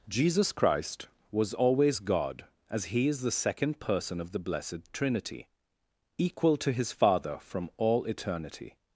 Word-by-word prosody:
Jesus 170 - +3
Christ - - 0 0.2
was 105 -1 0
always 130 +3 +4
God, 70 -11 -2 0.2
as - - -3
He 120 +3 +1
is 145 -3 -1
the 125 -1 -1
second 145 +6 0
Person 90 - -2
of 85 +1 -8
the - - -3
Blessed 85 -1 -6
Trinity, 135 -4 -3 0.7
equal 165 -3 +3
to 140 - 0
His 125 -3 -2
Father - - +3
from 90 -3 -7
all 115 +2 +2
eternity. 85 -9 -6
120 Hz, 145 wpm, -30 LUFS, 95-145 Hz, 0.7 s, always